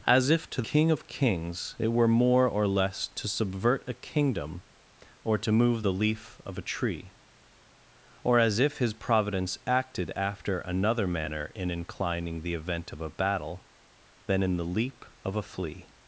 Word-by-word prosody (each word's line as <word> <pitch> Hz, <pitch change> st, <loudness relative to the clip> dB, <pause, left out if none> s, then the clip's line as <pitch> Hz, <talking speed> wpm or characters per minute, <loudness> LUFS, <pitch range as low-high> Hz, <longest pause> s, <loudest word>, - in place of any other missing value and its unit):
As 130 Hz, +3 st, +6 dB
if 165 Hz, 0 st, +2 dB
to 130 Hz, -, -2 dB
King 150 Hz, +7 st, +4 dB
of 155 Hz, -, 0 dB
kings 85 Hz, -, -1 dB
it 115 Hz, 0 st, +1 dB
were 115 Hz, -1 st, +5 dB
more 125 Hz, +2 st, +6 dB
or 105 Hz, -2 st, +1 dB
less 95 Hz, -1 st, +1 dB
to 105 Hz, -, -5 dB
subvert 110 Hz, +6 st, 0 dB
a -, -, -2 dB
kingdom, 115 Hz, -, -2 dB, 0.6 s
or 110 Hz, -1 st, +1 dB
to 110 Hz, +1 st, 0 dB
move 115 Hz, -1 st, +4 dB
the 100 Hz, -2 st, +2 dB
leaf 110 Hz, +3 st, -2 dB
of -, -, -10 dB
a -, -, -6 dB
tree; -, -, -3 dB, 1.1 s
or 120 Hz, -1 st, +5 dB
as 115 Hz, -3 st, +4 dB
if 145 Hz, +4 st, +2 dB
his 120 Hz, -4 st, +1 dB
providence 105 Hz, -5 st, 0 dB
acted 125 Hz, -9 st, 0 dB
after 100 Hz, -1 st, -2 dB
another 100 Hz, +4 st, 0 dB
manner 75 Hz, -3 st, -3 dB
in 95 Hz, -4 st, -3 dB
inclining 85 Hz, -1 st, -4 dB
the 85 Hz, +1 st, -3 dB
event 85 Hz, +1 st, -5 dB
of 75 Hz, -, -11 dB
a 80 Hz, -2 st, -6 dB
battle 95 Hz, -1 st, -2 dB, 0.6 s
than 95 Hz, 0 st, +2 dB
in 95 Hz, -2 st, +1 dB
the 85 Hz, -, -3 dB
leap 110 Hz, +10 st, -3 dB, 0.2 s
of 95 Hz, -, -4 dB
a 105 Hz, -, -1 dB
flea. 90 Hz, -1 st, -8 dB
100 Hz, 170 wpm, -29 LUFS, 90-120 Hz, 1.1 s, As